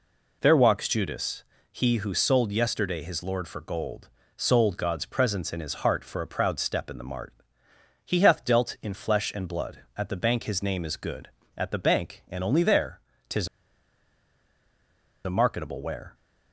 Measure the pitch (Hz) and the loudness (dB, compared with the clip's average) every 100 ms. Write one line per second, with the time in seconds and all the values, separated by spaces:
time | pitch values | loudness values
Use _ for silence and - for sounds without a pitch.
0 | _ _ _ _ 147 156 120 101 - 110 | _ _ _ _ 4 8 6 4 0 0
1 | 90 65 - - _ _ _ - 123 117 | 0 -4 -8 -10 _ _ _ -2 0 2
2 | 101 90 - 131 110 104 117 - 95 85 | 0 -2 2 2 2 0 -2 -2 -2 -2
3 | 80 82 90 92 87 80 - 85 71 57 | -4 -6 -4 -4 -4 -10 -6 -4 -4 -8
4 | - _ _ - - 123 110 90 87 85 | -16 _ _ -8 2 4 4 0 -2 -2
5 | - - 127 101 82 87 76 - 117 87 | -4 -2 0 0 -4 -6 -6 0 0 0
6 | - 92 80 - 117 - - 85 - 64 | -4 -8 -6 0 0 0 -2 -4 -4 -10
7 | 64 65 57 _ _ _ _ _ _ _ | -8 -8 -10 _ _ _ _ _ _ _
8 | - 175 196 - - 120 123 - 107 95 | -2 6 6 6 4 2 2 -6 -8 -6
9 | - 104 - 104 90 85 60 - - - | 0 0 0 -6 -4 -4 -4 -10 -14 -8
10 | 101 95 113 120 - 92 101 92 80 - | -4 0 0 0 -2 -2 0 -2 -2 -4
11 | 87 67 - _ _ - 92 98 151 160 | -6 -6 -10 _ _ -8 -4 0 2 0
12 | 87 - _ 90 95 147 175 151 69 - | -2 -12 _ -4 2 2 4 2 0 -10
13 | _ _ _ - 87 _ _ _ _ _ | _ _ _ -4 -4 _ _ _ _ _
14 | _ _ _ _ _ _ _ _ _ _ | _ _ _ _ _ _ _ _ _ _
15 | _ _ 92 95 120 92 73 69 76 67 | _ _ -2 2 2 0 -6 -6 -6 -6
16 | - _ _ _ _ | -10 _ _ _ _